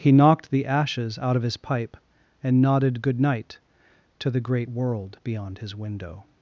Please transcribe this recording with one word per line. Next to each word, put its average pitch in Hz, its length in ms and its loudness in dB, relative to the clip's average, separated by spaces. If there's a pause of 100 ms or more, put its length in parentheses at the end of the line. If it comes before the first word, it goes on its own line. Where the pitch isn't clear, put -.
He 147 100 6
knocked 147 380 6
the 135 160 -2
ashes 131 540 -4
out 127 160 0
of 120 80 0
his 117 140 -4
pipe, 120 380 -6 (460)
and 127 180 2
nodded 131 440 2
"good 127 160 -2
night" 131 400 -2 (580)
to - 140 -4
the 123 100 0
great 120 300 -2
world 117 560 -4
beyond 101 340 -6
his 101 160 -10
window. 101 540 -10 (140)